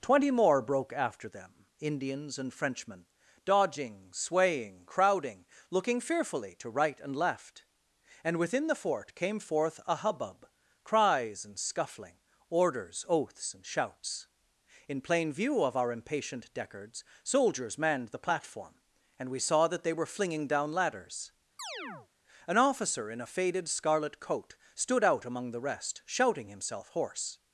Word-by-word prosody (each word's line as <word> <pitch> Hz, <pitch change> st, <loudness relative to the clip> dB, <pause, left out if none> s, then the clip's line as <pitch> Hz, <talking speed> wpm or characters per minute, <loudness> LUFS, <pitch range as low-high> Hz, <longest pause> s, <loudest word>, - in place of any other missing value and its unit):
Twenty 280 Hz, +2 st, +6 dB
more 210 Hz, -, +7 dB
broke 135 Hz, -2 st, -1 dB
after -, -, -3 dB
them, -, -, -19 dB
Indians 140 Hz, -2 st, -4 dB
and 130 Hz, -1 st, -5 dB
Frenchmen, 120 Hz, -11 st, -5 dB, 0.4 s
dodging, 145 Hz, -, +2 dB
swaying, 135 Hz, -, +2 dB
crowding, 185 Hz, -, +3 dB, 0.2 s
looking 240 Hz, +7 st, +1 dB
fearfully 290 Hz, -, -2 dB
to 120 Hz, -, -10 dB
right 145 Hz, +2 st, +2 dB
and 140 Hz, -1 st, -7 dB
left. 175 Hz, +5 st, -2 dB, 0.6 s
And 165 Hz, +1 st, +1 dB
within 245 Hz, -, +1 dB
the 300 Hz, -2 st, +2 dB
fort 280 Hz, -, -4 dB
came 195 Hz, +5 st, -2 dB
forth 160 Hz, -5 st, 0 dB
a 170 Hz, -3 st, +1 dB
hubbub, 215 Hz, +6 st, -3 dB, 0.4 s
cries 155 Hz, -, +4 dB
and 100 Hz, -3 st, -13 dB
scuffling, -, -, -4 dB, 0.3 s
orders, 175 Hz, 0 st, +1 dB
oaths, 160 Hz, -9 st, 0 dB
and -, -, -25 dB
shouts. -, -, -3 dB, 0.6 s
In 140 Hz, -2 st, -5 dB
plain 170 Hz, -1 st, +2 dB
view 230 Hz, -, +1 dB
of 130 Hz, -, +1 dB
our 125 Hz, -1 st, +2 dB
impatient 125 Hz, 0 st, -6 dB
Deckards 105 Hz, +2 st, -9 dB, 0.2 s
soldiers 250 Hz, -, +2 dB
manned 150 Hz, -5 st, +1 dB
the -, -, -11 dB
platform, -, -, -4 dB, 0.4 s
and 130 Hz, 0 st, -7 dB
we 130 Hz, 0 st, -5 dB
saw 160 Hz, +4 st, +5 dB
that 175 Hz, 0 st, -4 dB
they 165 Hz, -2 st, +1 dB
were 165 Hz, -1 st, -2 dB
flinging 160 Hz, -8 st, -2 dB
down 145 Hz, +1 st, +1 dB
ladders. 185 Hz, +2 st, -2 dB, 1.2 s
An -, -, +1 dB
officer 245 Hz, -, +4 dB
in 115 Hz, +2 st, -8 dB
a 120 Hz, -, -7 dB
faded 185 Hz, +4 st, -1 dB
scarlet 155 Hz, 0 st, +1 dB
coat -, -, -5 dB, 0.2 s
stood 250 Hz, -3 st, +2 dB
out -, -, +5 dB
among 125 Hz, 0 st, -6 dB
the 120 Hz, 0 st, -6 dB
rest, 140 Hz, +2 st, -4 dB
shouting 240 Hz, -, +2 dB
himself 100 Hz, -1 st, -7 dB
hoarse. -, -, -3 dB
155 Hz, 145 wpm, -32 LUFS, 125-185 Hz, 1.2 s, more